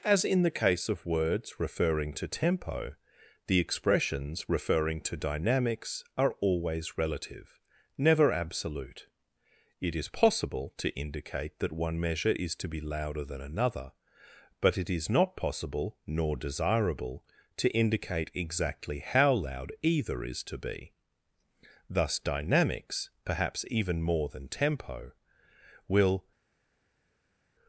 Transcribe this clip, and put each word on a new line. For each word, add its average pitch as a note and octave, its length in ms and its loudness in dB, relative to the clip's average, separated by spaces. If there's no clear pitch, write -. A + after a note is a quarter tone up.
As G#3 220 4
in F#3+ 160 6
the F3 100 4
case F#2+ 380 2
of G2+ 160 -2
words E2 540 0
referring D#2 540 0
to - 140 -6
tempo, E3 680 -2
the F#2 140 6
expressions D#2+ 920 0
referring D#2+ 520 2
to - 160 -6
dynamics G#2 880 -2
are C3+ 240 2
always E2+ 560 0
relative, - 640 -4
never D3+ 320 6
absolute; D#2 760 -6
it E2+ 160 -2
is D#2+ 120 -2
possible C#2+ 680 0
to - 180 -2
indicate D2 640 -8
that F#2+ 120 0
one E2 280 -2
measure E2+ 320 0
is F2 240 -2
to - 120 -6
be D#2+ 140 -4
louder D2+ 420 -4
than C#2 180 -8
another, D2 500 -4
but F#2 160 4
it F2+ 140 -2
is E2+ 180 -2
not D#3 280 2
possible D2 640 -4
(nor D#2 280 0
desirable) D2+ 880 -2
to B2+ 120 2
indicate G#2+ 640 0
exactly E2 680 -4
how C#3 320 2
loud C2+ 400 -2
either B2+ 400 0
is B1 180 -6
to - 160 -10
be. A1 360 -10
Thus F2 300 0
dynamics, D#2+ 920 0
perhaps - 440 -2
even F#2 340 0
more E2 280 0
than C#2 180 -12
tempo, C2 640 -4
will F#2+ 380 4